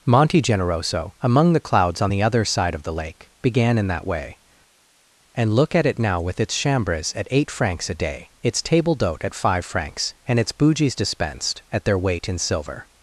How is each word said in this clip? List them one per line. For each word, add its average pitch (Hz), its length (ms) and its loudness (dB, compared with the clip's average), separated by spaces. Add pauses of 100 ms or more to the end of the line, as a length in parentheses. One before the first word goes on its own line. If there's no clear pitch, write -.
Monte 143 380 4
Generoso, 87 800 -2
among 143 320 4
the 156 60 2
clouds 90 420 2
on 101 80 2
the 98 160 0
other 110 220 2
side 87 280 -2
of 78 100 -10
the 82 100 -6
lake, 80 380 -10 (120)
began 120 340 2
in 101 120 2
that 85 180 -4
way; 80 300 -6 (960)
and 110 220 2
look 151 180 2
at 160 120 4
it 123 120 0
now 98 220 0
with 90 180 -4
its - 180 -2
chambres 92 600 -2
at 104 140 -6
eight 143 200 0
francs - 380 -2
a 90 60 -4
day, 78 340 -6 (120)
its - 220 -2
table 165 320 2
d'hote 104 300 -2
at 95 100 -6
five 92 300 0
francs, - 500 -6 (100)
and 120 140 0
its 110 140 -2
bougies 147 420 2
dispensed - 680 -4 (100)
at 110 120 -4
their 98 140 2
weight 90 300 -2
in 92 100 -4
silver! 76 480 -6 (160)